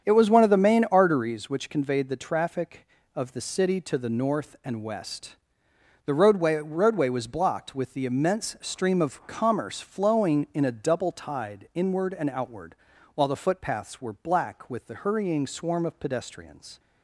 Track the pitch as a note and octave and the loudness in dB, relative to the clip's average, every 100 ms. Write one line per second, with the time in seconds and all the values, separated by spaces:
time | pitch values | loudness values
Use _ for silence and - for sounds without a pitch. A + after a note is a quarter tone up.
0 | - A3 G#3+ A3+ A3 G3 G3+ A3+ G3+ F#3+ | 6 6 8 6 8 6 6 4 4 4
1 | F#3 D3 A#2 A2+ - C3+ - D#3 C#3 C#3 | 4 2 -2 -6 -6 -8 -4 -4 -2 -2
2 | C3+ C3 - D#3+ E3+ - E3 - _ _ | -2 -8 -4 -2 -2 -4 -8 -10 _ _
3 | _ - B2+ B2 - - F#3 F#3+ - C#3 | _ -8 -8 -8 -6 -2 0 0 -4 -4
4 | A#2+ A#2 C3+ D3 C#3+ - C#3 A2+ G#2+ G2 | -2 -2 0 -2 -6 -12 -8 -8 -8 -10
5 | - - - - _ _ _ _ _ _ | -10 -14 -16 -20 _ _ _ _ _ _
6 | - C#3+ G#3 G3+ D#3+ D#3 D3+ D#3 A3 G#3+ | -4 4 6 6 2 0 -4 2 2 2
7 | C3 B2 A#2 D3+ F3+ G#2 - C3+ B2+ C#3 | 0 0 -6 -2 -2 -2 -8 -6 -6 -4
8 | B2+ B2+ D#3+ G#3+ - - - - F#3 F#3 | -2 0 2 0 -4 -10 -12 -2 0 2
9 | D3 - - - A3+ G#3 G2 - - - | 0 -2 -16 -2 0 0 -4 -12 -14 -2
10 | G3+ A3+ F#3+ D3 C#3+ D#3 C#3 A#2 D#3+ F3 | 2 4 2 2 0 0 -2 0 0 0
11 | F3+ - - C#3 G#2+ G2+ - E3+ F#3+ F#3 | 0 -6 -8 -8 -8 -12 -10 -2 -2 0
12 | F#3 F#3 D3 B2+ A#2+ A2 E2 - _ _ | -4 -4 -4 -4 -8 -10 -16 -20 _ _
13 | _ - C#3 C#3 F#3+ F3+ - A2+ G#2 - | _ 0 0 2 0 -2 -2 -4 -6 -12
14 | A#2+ G2+ E3 F3 A#2 - - A#2 - A#2 | -12 -10 0 0 0 -10 -10 -10 -10 -8
15 | G3+ A3 G3 D#3 C3+ - E3 E3+ E3 - | -4 -2 0 -2 -2 -6 -4 -2 -2 -4
16 | C#3+ B2 - - D#2+ - - - _ _ | -6 -6 -6 -18 -20 -20 -20 -20 _ _